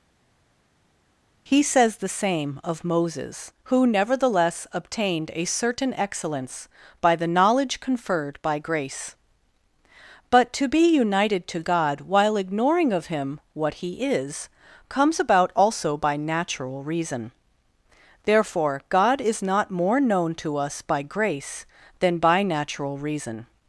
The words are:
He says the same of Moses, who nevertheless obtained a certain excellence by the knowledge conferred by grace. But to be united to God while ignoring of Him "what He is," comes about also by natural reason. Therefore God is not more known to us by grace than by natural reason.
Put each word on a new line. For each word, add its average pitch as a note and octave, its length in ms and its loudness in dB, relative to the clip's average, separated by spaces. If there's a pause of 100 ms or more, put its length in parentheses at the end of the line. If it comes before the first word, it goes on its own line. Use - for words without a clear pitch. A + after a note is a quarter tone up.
(1500)
He C#4 160 4
says A#3+ 360 4
the F#3+ 100 -4
same D3+ 560 -2
of E3 180 -4
Moses, E3+ 680 -2 (100)
who B3+ 240 4
nevertheless G#3+ 840 2
obtained F3 600 -4
a E3+ 120 -4
certain A#3+ 480 -2
excellence D#3 760 -6 (360)
by E3+ 120 6
the E3 120 -2
knowledge G#3+ 540 2
conferred F3 600 -4
by D3+ 160 -2
grace. D3+ 580 -6 (1160)
But B3 220 6
to C#4+ 140 -2
be E4 240 4
united G#3 580 2
to F3 100 -8
God D#3+ 420 0
while G3+ 360 2
ignoring A#3 560 0
of D#3+ 200 -4
Him C#3+ 280 -6 (120)
"what D3+ 220 -2
He F3+ 320 -6
is," C#3+ 420 -4 (400)
comes D4 300 2
about G3 360 4
also F3+ 440 2
by D3 180 0
natural D3 680 -6
reason. D3 480 -6 (920)
Therefore F3 680 2
God A3+ 320 4
is A3 220 -2
not G3 260 0
more F#3+ 320 0
known F#3 360 2
to D3+ 200 -4
us C#3+ 240 -4
by D3 220 -2
grace E3 640 -4 (320)
than F3 180 2
by E3+ 240 4
natural D3 560 -4
reason. C#3 480 -6 (240)